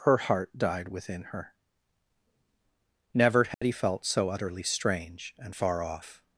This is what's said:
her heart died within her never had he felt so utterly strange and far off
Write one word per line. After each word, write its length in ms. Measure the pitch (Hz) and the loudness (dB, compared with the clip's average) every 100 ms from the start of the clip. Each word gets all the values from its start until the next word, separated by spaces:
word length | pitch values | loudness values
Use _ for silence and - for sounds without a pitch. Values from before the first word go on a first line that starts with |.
her 140 | - 131 | 6 4
heart 400 | - 95 95 127 | 4 0 0 -2
died 320 | 107 90 90 | 0 0 -6
within 360 | 92 - 90 | -10 -8 -10
her 280 | - 95 - _ _ _ _ _ _ _ _ _ _ _ _ _ _ _ _ | -10 -12 -12 _ _ _ _ _ _ _ _ _ _ _ _ _ _ _ _
never 300 | 123 120 120 | 4 6 6
had 220 | 117 - | 2 0
he 60 | 123 | -2
felt 320 | - 98 92 | 0 -2 -2
so 240 | - - 92 | -2 0 0
utterly 340 | 98 98 90 | -2 -6 -6
strange 720 | - - 110 90 82 85 - _ | -4 0 0 0 -4 -12 -16 _
and 180 | 107 | -14
far 300 | - 95 87 | -2 0 0
off 400 | 82 80 - - _ | -4 -6 -12 -20 _